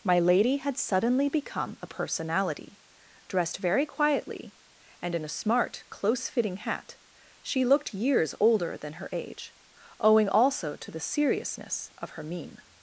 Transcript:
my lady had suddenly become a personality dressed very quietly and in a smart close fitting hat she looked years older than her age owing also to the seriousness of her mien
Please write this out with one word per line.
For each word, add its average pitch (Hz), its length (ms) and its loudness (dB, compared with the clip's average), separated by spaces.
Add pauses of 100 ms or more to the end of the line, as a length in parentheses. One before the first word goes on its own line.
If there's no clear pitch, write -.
my 180 160 4
lady 190 380 4
had 277 200 -2
suddenly 247 520 2
become 160 520 -2
a 175 60 -8
personality 170 920 -4 (480)
dressed 180 300 -2
very 196 280 2
quietly - 720 -2 (460)
and 175 120 -4
in 160 120 -4
a 151 100 -6
smart - 540 -2
close - 400 -2
fitting 202 280 -2
hat - 400 -8 (460)
she 262 220 0
looked 277 280 2
years 208 460 2
older 185 380 2
than 151 160 -8
her 165 180 -10
age - 440 -8 (440)
owing 214 300 6
also 220 480 2
to - 140 -12
the 156 100 -6
seriousness - 960 -2
of - 140 -10
her 156 120 -10
mien 156 380 -8 (220)